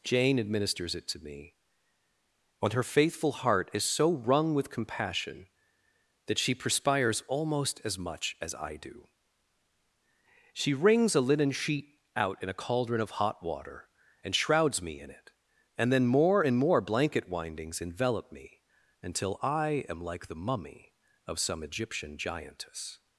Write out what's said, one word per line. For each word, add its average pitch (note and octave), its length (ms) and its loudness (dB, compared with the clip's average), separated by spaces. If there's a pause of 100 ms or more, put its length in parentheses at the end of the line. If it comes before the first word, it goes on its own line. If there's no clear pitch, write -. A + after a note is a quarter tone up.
Jane B2+ 360 2
administers G2+ 560 -2
it E2 140 -8
to - 100 -8
me, D2 360 -14 (1040)
and A2+ 120 2
her B2 100 2
faithful D3+ 500 2
heart G#2 380 2
is G#2 120 -2
so D#3 280 2
wrung D3 440 2
with C#3 160 0
compassion F#2+ 760 -6 (800)
that G#2+ 140 -2
she B2+ 160 0
perspires C3 720 2
almost D3 560 -2
as F#2+ 160 -4
much E2+ 420 -6
as E2 140 -8
I D2+ 220 -8
do. - 300 -16 (1500)
She - 200 0
wrings G#3+ 420 6
a D3+ 60 6
linen C#3+ 300 4
sheet - 480 -4 (160)
out G2 260 0
in F#2+ 80 -4
a F#2+ 40 -6
cauldron A#2+ 480 0
of A2 100 -2
hot G#2 320 -2
water D2+ 460 -8 (340)
and F#2+ 100 -4
shrouds D#3 480 2
me D#2 180 -8
in C#2 100 -16
it - 220 -20 (460)
and B2 160 4
then B2+ 120 6
more E3 360 6
and B2+ 160 4
more C#3+ 240 4
blanket A2+ 480 0
windings D#2+ 500 -6
envelop F2+ 540 -4
me C2+ 260 -20 (420)
until F#2+ 400 -4
I D3+ 460 0
am E2+ 140 -8
like E2+ 240 -8
the D#2+ 100 -12
mummy F2 560 -6 (340)
of E2 140 -6
some E2 240 -4
Egyptian D2+ 540 -8
giantess. - 840 -10 (180)